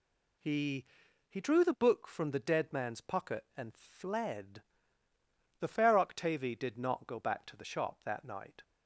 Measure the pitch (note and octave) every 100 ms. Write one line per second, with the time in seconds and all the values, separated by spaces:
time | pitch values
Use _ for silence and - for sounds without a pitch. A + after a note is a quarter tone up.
0 | _ _ _ _ D#3 D3 C#3+ C3+ - _
1 | _ _ _ G3 F#3 D#4+ F4 C#4 A#3+ -
2 | - - D3+ C3+ - D#3+ D#3 C#3 B2 A2+
3 | - - - A2 _ - A#2 - - -
4 | F3+ G#3+ A3 G#2 G2 G2+ _ _ _ _
5 | _ _ _ _ _ _ D#3+ - A3+ G#3
6 | F3 - E3+ D#3 B2+ A#2+ B2+ A2 B2+ -
7 | - A2+ A2+ G#2 - G#2+ - E3 A2 -
8 | - G#2 B2+ G2+ - - - _